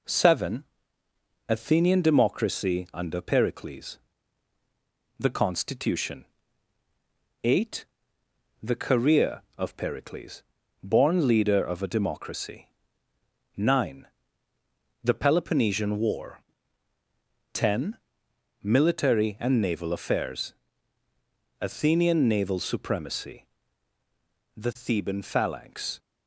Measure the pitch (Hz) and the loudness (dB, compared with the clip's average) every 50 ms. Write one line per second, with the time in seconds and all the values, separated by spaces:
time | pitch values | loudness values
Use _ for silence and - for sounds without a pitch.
0 | _ - - - - 175 165 123 98 85 107 135 - _ _ _ _ _ _ _ | _ -4 -4 4 6 6 6 6 0 -4 -4 -6 -8 _ _ _ _ _ _ _
1 | _ _ _ _ _ _ _ _ _ - 113 110 - - 156 165 175 180 185 185 | _ _ _ _ _ _ _ _ _ -4 -4 -4 0 2 2 4 4 4 2 4
2 | 160 160 151 135 113 101 - - 117 95 - - - 95 87 90 90 - - 87 | 4 4 6 6 4 4 2 -2 -2 -2 -2 -2 -2 -2 -2 -2 -4 -6 -6 -6
3 | 90 82 80 87 - - 143 131 113 92 - - - 76 69 - - - - _ | -6 -4 -4 -6 -2 0 2 2 2 0 -2 -6 -12 -12 -12 -12 -14 -16 -16 _
4 | _ _ _ _ _ _ _ _ _ _ _ _ _ _ _ _ _ _ _ _ | _ _ _ _ _ _ _ _ _ _ _ _ _ _ _ _ _ _ _ _
5 | _ _ _ - 117 131 127 - 113 92 92 - - - 135 123 - 113 90 - | _ _ _ -2 -2 -2 2 2 0 0 0 -4 -6 -8 -8 -4 -2 -2 0 0
6 | - - - 67 - _ _ _ _ _ _ _ _ _ _ _ _ _ _ _ | -2 -8 -10 -12 -14 _ _ _ _ _ _ _ _ _ _ _ _ _ _ _
7 | _ _ _ _ _ _ _ _ - 120 131 175 226 - - - - _ _ _ | _ _ _ _ _ _ _ _ 2 2 2 2 2 -2 -8 -14 -14 _ _ _
8 | _ _ _ _ _ _ _ _ _ _ _ _ - 110 120 - - - 135 120 | _ _ _ _ _ _ _ _ _ _ _ _ -4 -4 -4 -4 0 0 2 2
9 | 120 147 160 147 101 71 57 - _ _ _ - 95 90 - - - 80 71 67 | 4 4 4 4 4 2 -2 -10 _ _ _ -6 -6 -6 -4 -6 -6 -6 -6 -8
10 | - - 80 69 57 58 - - _ _ _ _ _ _ _ _ - 95 110 117 | -10 -12 -12 -12 -12 -14 -16 -18 _ _ _ _ _ _ _ _ -4 2 4 4
11 | 135 156 180 185 151 123 117 110 104 104 101 98 - 67 90 87 98 90 110 110 | 4 4 4 2 4 4 4 4 4 4 4 2 2 0 -2 -4 -4 -2 -2 -2
12 | 101 90 76 - - - - - - - 107 107 - _ _ _ _ _ _ _ | 0 -2 -4 -6 -10 -10 -10 -10 -10 -12 -14 -18 -20 _ _ _ _ _ _ _
13 | _ _ _ _ _ _ _ _ _ _ _ - 101 123 135 135 107 76 67 67 | _ _ _ _ _ _ _ _ _ _ _ -2 0 2 2 2 0 -2 -6 -14
14 | - _ _ _ _ _ _ _ _ _ _ _ _ _ _ _ _ _ _ _ | -20 _ _ _ _ _ _ _ _ _ _ _ _ _ _ _ _ _ _ _
15 | - 120 117 - - 143 151 170 165 - 180 139 117 104 98 104 107 104 104 104 | -2 -2 -2 2 2 2 2 2 0 0 0 2 2 0 0 -2 -2 -2 -2 0
16 | 113 110 90 78 67 - - - _ _ _ _ _ _ _ _ _ _ _ _ | 0 -2 -2 -4 -6 -12 -16 -20 _ _ _ _ _ _ _ _ _ _ _ _
17 | _ _ _ _ _ _ _ _ _ _ _ - 120 107 104 110 147 196 233 _ | _ _ _ _ _ _ _ _ _ _ _ 0 2 2 2 0 -2 -4 -8 _
18 | _ _ _ _ _ _ _ _ _ _ _ _ - 101 113 135 151 170 170 - | _ _ _ _ _ _ _ _ _ _ _ _ -2 2 2 4 4 2 0 0
19 | - 135 120 107 107 110 101 - - 127 135 117 104 90 85 78 85 82 85 - | 0 2 2 2 2 0 -2 -4 -2 0 0 2 2 0 -2 -2 -2 -4 -4 -6
20 | - - 113 87 71 65 65 - - - _ _ _ _ _ _ _ _ _ _ | -2 -2 -2 -2 -2 -6 -8 -10 -10 -12 _ _ _ _ _ _ _ _ _ _
21 | _ _ _ _ _ _ _ _ _ _ _ _ 101 95 - - - 151 160 170 | _ _ _ _ _ _ _ _ _ _ _ _ -8 -8 -4 0 2 2 4 4
22 | 175 170 170 165 139 117 107 104 98 92 95 90 - - - - - - 110 90 | 4 2 2 2 2 2 2 2 0 0 -2 -4 -2 -4 -6 -6 -2 -4 -4 -4
23 | 78 71 - - - 69 62 - _ _ _ _ _ _ _ _ _ _ _ _ | -4 -8 -10 -10 -10 -12 -16 -16 _ _ _ _ _ _ _ _ _ _ _ _
24 | _ _ _ _ _ _ _ _ _ _ _ 110 104 120 - - - - 120 104 | _ _ _ _ _ _ _ _ _ _ _ -6 -6 -6 -6 -4 -2 0 0 0
25 | 87 98 98 101 98 - - 127 110 92 76 64 57 - _ - - - - - | 0 -2 -4 -4 -6 -2 0 0 0 0 -4 -8 -12 -16 _ -10 -10 -10 -10 -10
26 | _ _ _ _ _ | _ _ _ _ _